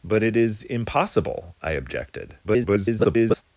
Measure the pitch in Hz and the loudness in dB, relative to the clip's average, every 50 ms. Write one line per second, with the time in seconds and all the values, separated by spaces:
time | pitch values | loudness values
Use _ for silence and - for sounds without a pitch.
0 | - 87 107 110 110 113 107 117 113 113 104 - - - 123 117 117 - - 139 | -2 0 0 2 2 2 2 2 2 2 0 -4 -6 -6 -6 -6 -6 -2 -2 -2
1 | 185 208 - 110 - - - - - 87 - _ - 78 78 71 65 64 - 62 | -2 0 0 0 0 0 -6 -8 -12 -14 -18 _ -6 -4 -4 -4 -6 -6 -8 -8
2 | - - - - - - - - _ - 107 120 120 101 101 104 98 113 117 110 | -8 -8 -12 -14 -14 -14 -18 -12 _ 2 2 2 4 4 2 2 2 0 0 2
3 | - 104 - 113 113 110 110 - - _ _ | 2 2 4 4 4 4 2 0 -2 _ _